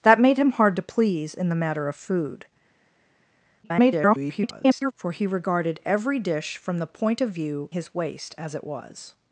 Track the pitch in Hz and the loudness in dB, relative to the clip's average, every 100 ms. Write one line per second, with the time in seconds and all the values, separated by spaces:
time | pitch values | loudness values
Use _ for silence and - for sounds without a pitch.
0 | 220 220 254 269 285 240 214 180 - - | 8 8 6 6 2 4 2 2 -4 0
1 | 220 170 156 - 180 165 165 151 147 - | 0 0 -6 -2 -2 0 -2 -2 -6 -8
2 | - 185 147 - - _ _ _ _ _ | -4 -2 -2 -8 -18 _ _ _ _ _
3 | _ _ _ _ _ _ _ 170 247 170 | _ _ _ _ _ _ _ 4 4 4
4 | 196 254 277 - - - 269 - 269 - | 4 4 0 -4 -6 2 2 2 -4 -6
5 | 175 - 202 190 180 175 165 160 - 208 | -8 -4 -4 -2 -2 -2 -2 -4 -2 -2
6 | 233 277 180 151 - - - 175 160 - | -2 -4 -2 -4 -6 -10 -6 -6 -6 -4
7 | 220 233 254 170 151 143 143 175 160 175 | -4 -2 -4 -4 -6 -6 -8 -10 -8 -6
8 | 160 - - - 156 143 151 139 - - | -8 -8 -18 -14 -10 -10 -10 -12 -14 -20
9 | - _ _ | -20 _ _